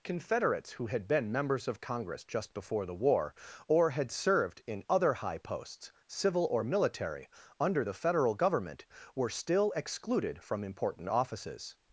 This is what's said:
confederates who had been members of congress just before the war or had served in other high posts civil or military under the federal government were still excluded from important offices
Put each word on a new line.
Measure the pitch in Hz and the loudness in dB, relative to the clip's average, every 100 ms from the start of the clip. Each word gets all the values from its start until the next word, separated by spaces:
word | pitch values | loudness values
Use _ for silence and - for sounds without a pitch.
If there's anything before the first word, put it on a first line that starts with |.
confederates | - 175 - 233 190 90 - | -4 -6 0 2 4 0 -2
who | - 120 | -6 -2
had | 117 95 | -2 2
been | 147 107 | 2 2
members | 123 143 131 - | 0 0 0 0
of | 110 | -6
congress | - 120 92 - | -4 -4 -4 -8
just | - 113 - | -4 -4 -4
before | - - 110 92 | -10 -4 -2 -2
the | |
war | 90 131 107 73 - - - - | 0 4 4 2 -8 -18 -18 2
or | 156 165 | 4 4
had | 139 135 | 2 -4
served | - 190 190 92 - | 0 2 4 2 -4
in | - 101 - | -8 -8 0
other | 185 170 | 4 4
high | 123 101 82 | 2 -4 -6
posts | - - - - - _ _ | -6 -6 -8 -16 -18 _ _
civil | - 196 175 | -2 0 2
or | 175 117 | 2 0
military | 110 196 135 - 87 71 - - - _ | 0 2 2 0 -6 -6 -12 -20 -20 _
under | 165 170 | 0 2
the | 101 | 0
federal | 95 165 170 127 | 0 2 4 4
government | 104 185 151 87 69 - - - | 4 2 2 -2 -10 -16 -20 -10
were | - 120 | -2 -2
still | - - 180 208 | -2 2 2 4
excluded | 160 - - - 233 98 76 | 0 -6 -10 -2 0 0 -6
from | - 104 | -4 -4
important | 101 98 107 - 90 | -4 -2 -4 -2 -2
offices | 113 127 104 - 62 - - _ | 0 0 -6 -10 -10 -14 -16 _